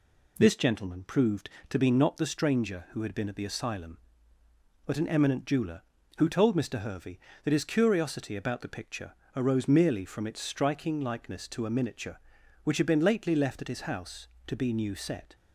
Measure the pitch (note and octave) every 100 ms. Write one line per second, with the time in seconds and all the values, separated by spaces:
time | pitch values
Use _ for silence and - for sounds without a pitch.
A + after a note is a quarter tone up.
0 | _ _ _ - A2 - C3 G#2+ F#2 F2+
1 | F#2 D3 A#2 G2+ - - - B2+ C3 B2+
2 | D#3 - D3 - D#3+ B2 G#2 F#2 - -
3 | A2 G2 G#2 G2 G2+ - B2 G2+ E2 E2
4 | _ _ _ _ _ _ _ _ - C#3+
5 | E3 D#3+ C#3+ B2+ - C3+ F#2+ E2 _ _
6 | _ - D#3+ F3 A3 F3 - A2+ G#2 F#2
7 | F2+ F2+ - - - D3 - A3 A3+ F#3
8 | D#3 - - G2+ B2 A#2+ A2 - - -
9 | F#2 _ _ C3+ B2+ C3 B2+ D3 E3+ G#2+
10 | F2+ - G#2+ - - - C#3+ D3 E3 D3+
11 | C3 A#2 - F#2 - - A2 A#2+ A#2 -
12 | F#2 E2+ - - - - - D3 D3+ D#3
13 | F3 A3 - D#3 C3+ - C#3 B2+ - G#2
14 | F2 - - - - B2 B2+ A2+ G#2+ G2
15 | - F#2+ - - _